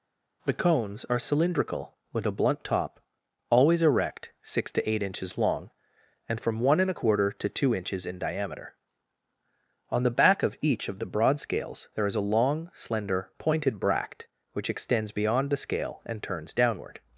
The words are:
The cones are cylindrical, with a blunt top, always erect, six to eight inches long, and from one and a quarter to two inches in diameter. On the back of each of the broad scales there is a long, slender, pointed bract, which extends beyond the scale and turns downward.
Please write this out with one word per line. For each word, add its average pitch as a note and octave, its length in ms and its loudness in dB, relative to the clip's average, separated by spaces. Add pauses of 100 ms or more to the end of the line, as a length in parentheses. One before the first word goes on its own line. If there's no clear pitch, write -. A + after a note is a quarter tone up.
(460)
The C#3+ 80 0
cones A2+ 520 0
are B2 120 0
cylindrical, D#3 720 0 (200)
with A2 120 -2
a G#2+ 60 2
blunt A2 320 0
top, F2 360 -2 (520)
always D#3+ 320 6
erect, G#2+ 580 2
six - 300 -4
to - 180 0
eight G#2+ 140 0
inches F#2+ 340 -6
long, F#2 320 0 (580)
and A2+ 140 -2
from A2+ 200 0
one C#3 180 4
and F#3 100 0
a F3+ 60 -4
quarter G2+ 460 2
to - 100 -2
two B2+ 260 0
inches F#2 300 -6
in F2+ 140 -8
diameter. F2 560 -6 (1120)
On B2 160 0
the A#2+ 120 2
back E3+ 240 4
of G#2+ 200 0
each D3 260 0
of G2 120 -8
the A2 60 -4
broad A2+ 360 0
scales - 540 -6
there G#2 120 0
is G2+ 80 -2
a G#2+ 60 2
long, B2+ 520 0
slender, G2 640 -4
pointed C#3+ 440 0
bract, - 480 -2 (240)
which - 160 -4
extends A2 420 -2
beyond A#2+ 400 0
the C#3 60 0
scale D2+ 480 -4
and A2 180 -6
turns D#2+ 300 -8
downward. A#2 480 -2 (160)